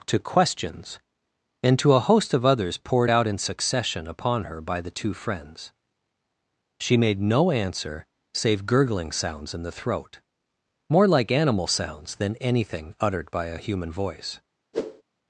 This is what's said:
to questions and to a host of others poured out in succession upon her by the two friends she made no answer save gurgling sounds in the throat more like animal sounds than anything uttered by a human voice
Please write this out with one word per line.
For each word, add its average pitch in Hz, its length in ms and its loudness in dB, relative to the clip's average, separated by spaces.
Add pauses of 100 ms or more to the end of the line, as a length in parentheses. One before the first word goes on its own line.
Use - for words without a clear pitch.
to 110 120 2
questions - 800 -2 (640)
and 127 160 6
to 143 140 6
a 131 60 6
host 202 340 4
of 123 120 0
others 113 320 2
poured 120 340 2
out 117 180 4
in 101 100 -2
succession 95 680 -4
upon 113 380 -4
her 80 160 -10
by 87 200 -4
the 85 100 -10
two 104 220 -4
friends 80 580 -10 (1080)
she - 180 2
made 107 240 2
no 123 300 4
answer 90 540 -4 (280)
save 104 320 0
gurgling 113 460 2
sounds 76 420 -6
in 85 100 -8
the 85 80 -6
throat - 480 -6 (680)
more 180 180 6
like 147 240 4
animal 123 360 2
sounds - 500 -6
than 104 200 -2
anything 101 640 -2
uttered 95 300 -2
by 85 160 -4
a 85 120 -8
human 87 340 -4
voice 92 480 -8 (880)